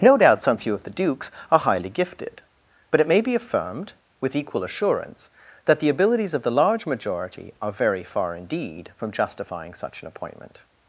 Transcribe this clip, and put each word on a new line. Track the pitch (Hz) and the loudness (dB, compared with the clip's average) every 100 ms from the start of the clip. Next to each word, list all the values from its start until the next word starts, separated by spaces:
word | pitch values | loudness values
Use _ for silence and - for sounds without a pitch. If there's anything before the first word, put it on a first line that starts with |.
No | 220 269 | 8 8
doubt | 165 107 | 6 6
some | - 113 | 2 0
few | 117 | -2
of | 101 | -4
the | - 101 | -6 -2
dukes | 180 135 - - - | -2 -2 -10 -14 2
are | 160 | 2
highly | 143 95 92 | 4 0 -2
gifted, | 110 180 - - - _ _ _ _ _ | -4 -4 -6 -14 -14 _ _ _ _ _
but | 151 | 2
it | 156 | 4
may | 185 | 2
be | 233 | 2
affirmed, | 240 240 98 85 110 202 - _ _ | -4 -2 -4 -4 -8 -12 -16 _ _
with | 131 | -4
equal | 143 143 113 | -4 -4 -6
assurance, | 90 - 202 104 80 - - _ - - | -6 -2 0 0 -4 -16 -20 _ -20 -4
that | - 151 | 2 4
the | 151 | 4
abilities | 139 202 233 202 | 4 2 2 0
of | 151 | -2
the | 120 | 0
large | 123 175 220 - | 2 2 2 -4
majority | 127 104 87 92 - 95 _ | -6 -4 -4 -6 -10 -18 _
are | 107 | -8
very | 101 117 95 | 0 0 0
far | 87 104 90 | -4 -4 -4
indeed | 87 92 165 117 80 85 _ | -6 -8 -6 -6 -12 -16 _
from | 110 | -8
justifying | 98 104 - 98 87 80 | -2 -4 -4 -10 -10 -12
such | 87 - - | -12 -12 -12
an | - | -16
appointment. | - 82 - - - _ _ | -12 -14 -12 -20 -20 _ _